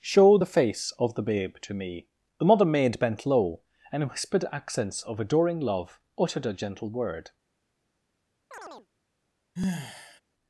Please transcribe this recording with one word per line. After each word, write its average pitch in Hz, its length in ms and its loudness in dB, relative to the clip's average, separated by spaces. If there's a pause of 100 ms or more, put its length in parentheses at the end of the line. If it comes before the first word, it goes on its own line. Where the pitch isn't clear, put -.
"Show 196 360 8
the 180 80 2
face - 520 0
of 117 180 -2
the - 60 -4
Babe 101 380 -2
to - 140 -12
me!" 90 340 -8 (320)
The 160 60 0
Mother 202 180 6
Maid 143 360 2
bent 113 260 -2
low 107 380 0 (280)
and 147 100 -4
in 143 60 -4
whispered - 420 -4
accents 117 520 -6
of 110 180 -8
adoring 160 400 0
love 98 400 -4 (180)
uttered 156 280 -2
a 107 80 -4
gentle 101 340 -8
word. 104 440 -8 (3250)